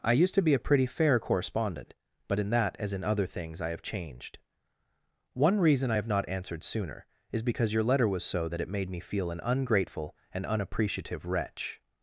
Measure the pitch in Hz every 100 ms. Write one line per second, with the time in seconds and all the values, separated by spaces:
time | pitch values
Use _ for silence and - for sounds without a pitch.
0 | 110 123 185 - 160 135 - 139 131 -
1 | 156 123 - 98 - 110 107 76 58 -
2 | _ _ - 101 101 120 101 - 104 95
3 | 92 104 92 92 82 80 82 82 - 104
4 | 82 60 - - _ _ _ _ _ _
5 | _ _ _ 127 151 208 165 135 127 107
6 | 113 101 - 92 90 82 - 113 87 50
7 | - _ _ 113 120 117 113 110 110 123
8 | 113 92 - 90 82 82 85 101 92 90
9 | - 101 87 85 - 131 131 107 92 -
10 | 76 _ _ 95 87 107 95 - 104 -
11 | - 85 82 90 71 - - - _ _